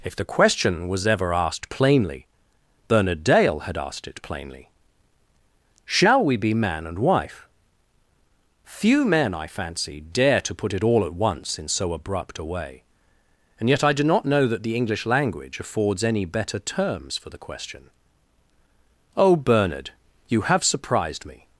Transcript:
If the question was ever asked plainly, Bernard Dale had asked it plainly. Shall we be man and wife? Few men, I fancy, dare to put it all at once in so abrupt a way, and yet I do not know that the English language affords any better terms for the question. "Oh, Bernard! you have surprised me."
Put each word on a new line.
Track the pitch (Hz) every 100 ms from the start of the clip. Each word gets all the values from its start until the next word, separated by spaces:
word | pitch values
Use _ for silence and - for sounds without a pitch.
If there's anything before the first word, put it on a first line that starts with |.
If | 98
the | -
question | 101 - 208 - 107 82 87
was | 95
ever | 104 107 90
asked | 87 85 - -
plainly, | - 135 143 90 67 _ _ _ _ _ _ _
Bernard | 113 95 82
Dale | 82 190 170 78
had | 92 85
asked | 69 - -
it | -
plainly. | - 73 71 65 - _ _ _ _ _ _ _ _ _ _ _
Shall | - - 190 269
we | 170 117
be | 110
man | 113 104 80
and | 82 87
wife? | 104 82 - - - _ _ _ _ _ _ _ _ _ _ _
Few | - - 208 285
men, | 254 160 123
I | 85 80
fancy, | - 85 85 - 73
dare | 78 87 135 113
to | -
put | 85 104
it | 95
all | 110 117
at | 85
once | 87 107 71 - -
in | 76
so | - 92
abrupt | 82 - 98 - -
a |
way, | 80 90 73 64 _ _ _ _ _ _ _ _
and | 113
yet | 139
I | 147
do | 143
not | 147 165 139
know | 143 131
that | 113
the | 113 113
English | 117 104 113
language | 127 139 82 65 -
affords | - 110 104 95
any | 113 110 90
better | 110 104 104
terms | - - 190 90 67 -
for | -
the | 76
question. | - 69 - - - _ _ _ _ _ _ _ _ _ _ _ _ -
"Oh, | 190
Bernard! | 170 131 113 95 69 65 _ _ _ _
you | 110
have | - 185
surprised | - 156 - 117 80 73
me." | - 64 _